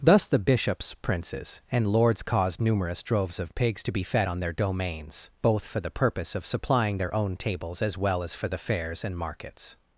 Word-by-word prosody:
Thus 205 -2 +9
the - - +3
bishops, 120 +4 +2
princes, 85 - -3
and 120 -2 +3
lords 115 +1 +4
caused 95 -2 +1
numerous 100 -7 +1
droves 95 -6 0
of 90 - -6
pigs 115 -5 0
to - - -1
be 95 - -1
fed 100 +1 +1
on 90 0 -3
their 85 -1 -2
domains, 90 -4 -2
both 110 -3 +3
for - - -3
the - - -6
purpose - - 0
of - - -4
supplying 105 -6 +2
their 90 -2 -2
own 105 -4 0
tables 90 -1 -4
as 105 -4 0
well 95 -2 +1
as 85 - -2
for - - -3
the - - -4
fairs 85 0 -2
and 95 -6 -4
markets. 85 -2 -6
95 Hz, 205 wpm, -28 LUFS, 85-110 Hz, -, Thus